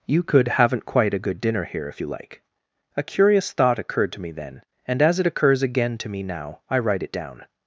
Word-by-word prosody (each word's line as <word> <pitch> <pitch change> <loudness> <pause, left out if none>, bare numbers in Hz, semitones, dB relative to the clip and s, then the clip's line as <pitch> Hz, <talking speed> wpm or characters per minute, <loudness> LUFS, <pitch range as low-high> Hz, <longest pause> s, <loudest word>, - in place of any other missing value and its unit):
You 165 +6 +1
could 135 -7 +4
haven't 120 -1 +2
quite 110 -6 +2
a 100 - 0
good 95 -3 -4
dinner 115 -6 -1
here - - -7
if - - -11
you - - -5
like. - - -11 0.6
A - - 0
curious 200 -1 +3
thought 125 -2 +3
occurred 110 - -2
to - - -10
me 85 - -8
then, 75 -4 -12 0.3
and 125 +2 -1
as 170 +4 +5
it 185 - +2
occurs 140 -5 +3
again 120 -3 0
to 110 - -7
me 100 -1 -6
now 80 -5 -9
I 130 - +2
write 105 -6 -1
it - - -9
down. 75 -9 -9
120 Hz, 235 wpm, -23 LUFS, 95-135 Hz, 0.6 s, as